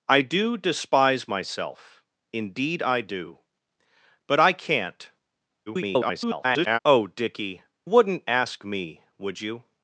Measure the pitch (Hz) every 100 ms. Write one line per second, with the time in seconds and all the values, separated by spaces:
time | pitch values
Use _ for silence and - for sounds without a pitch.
0 | - 139 127 170 226 233 180 151 - 139
1 | 135 131 - 98 82 - 80 65 - _
2 | _ _ _ 113 107 90 143 170 127 123
3 | 98 98 85 - _ _ _ _ _ _
4 | _ _ - 143 170 185 - 139 90 -
5 | - _ _ _ _ _ 107 113 104 95
6 | 117 87 233 78 127 127 107 113 151 131
7 | 101 - 113 - 101 90 _ _ - 233
8 | 196 175 - 123 123 - 101 101 85 76
9 | _ _ 98 92 107 117 _ _